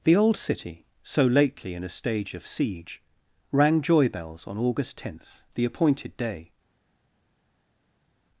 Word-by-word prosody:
The 165 - +7
old 215 +3 +5
city, 85 - -5 0.2
so 135 - +3
lately 130 -8 +2
in 90 - -8
a 90 - -7
stage 105 +1 -3
of - - -10
siege, 85 -3 -4 0.5
rang 150 +2 +4
joy 150 -4 +5
bells 80 -3 -11
on 100 - -8
August 120 +1 -2
tenth, - - -12
the 120 - 0
appointed 140 +3 0
day. 95 -9 -6
120 Hz, 135 wpm, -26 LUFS, 90-145 Hz, 0.5 s, The